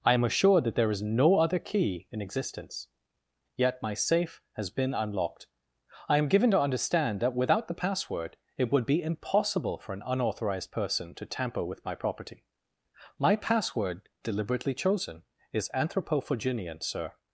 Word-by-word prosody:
"I 125 - +7
am 120 - +3
assured 185 +8 +6
that 115 -2 -2
there 115 -2 +3
is 105 -1 -2
no 130 - +5
other 165 +2 +3
key 135 - -1
in 110 - -6
existence; 105 +7 -6 0.7
yet 125 0 +1
my 110 -1 -2
safe 165 +10 +1
has 105 -4 -5
been 130 +3 -1
unlocked. 105 -3 -3 0.6
I 145 - +6
am 150 0 +3
given 200 - +5
to 195 - +5
understand 135 - +1
that 125 +1 +1
without 130 - +3
the 170 - -4
password 180 - -3 0.2
it 125 -3 0
would 130 -5 +3
be 150 +5 +2
impossible 185 +4 0
for 100 - -9
an 95 - -8
unauthorized 115 -6 -2
person - - -2
to - - -9
tamper - - -3
with - - -8
my - - -3
property. - - -6 0.7
My 200 - +5
password, 115 - -1
deliberately 115 +5 -1
chosen, 185 - -1 0.3
is - - -1
'anthropophaginian,' 130 - -2
sir. - - -4
130 Hz, 160 wpm, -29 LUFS, 110-170 Hz, 0.7 s, I